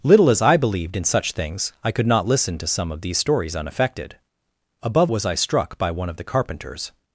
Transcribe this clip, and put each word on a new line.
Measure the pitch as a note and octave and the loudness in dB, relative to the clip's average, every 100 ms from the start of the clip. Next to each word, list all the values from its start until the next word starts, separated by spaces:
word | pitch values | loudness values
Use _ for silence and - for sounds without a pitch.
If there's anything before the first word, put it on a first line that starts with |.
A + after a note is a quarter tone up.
Little | C#3 G#3+ D#3+ | 6 6 8
as | A2 | 6
I | A2+ E3 | 4 4
believed | B2+ F#2+ E2+ F#2 | 2 -2 -4 -4
in | |
such | F2 A2 - | 0 -2 -2
things, | - D#2 F#2 - _ | -6 -8 -6 -8 _
I | A2+ | -4
could | A#2 A#2 | -2 2
not | A2+ | 2
listen | F2+ C3 - E2 | 2 0 0 -4
to | |
some | E2+ - E2+ | -4 -4 -4
of | E2 | -6
these | F2+ F2 | -4 -2
stories | - C#3+ D#2+ | 0 0 -2
unaffected. | E2 D2+ - B2+ - C2 - _ _ _ _ _ _ | -6 -6 -2 -2 -2 -12 -14 _ _ _ _ _ _
Above | A#2 A2+ F3 | 0 2 2
was | A2 G2+ | 0 -2
I | E2 | -2
struck | - C#3+ E2+ - | 0 0 -2 -4
by | F2+ | -4
one | E2+ F2+ | -2 -6
of | D#2+ | -8
the | |
carpenter's. | E2+ C3 B2 D#2+ C#2+ C#2+ - _ _ | -4 -2 -2 -8 -10 -12 -14 _ _